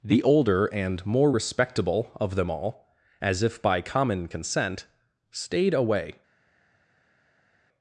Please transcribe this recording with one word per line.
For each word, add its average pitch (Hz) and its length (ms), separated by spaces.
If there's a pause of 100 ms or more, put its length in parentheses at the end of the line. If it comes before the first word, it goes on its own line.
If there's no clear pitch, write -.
The 104 200
older 113 440
and 92 380
more 131 260
respectable 113 840
of 95 220
them 90 120
all, 82 380 (340)
as 95 220
if 113 180
by 92 200
common 98 480
consent, 92 580 (460)
stayed 180 420
away. 104 440 (1600)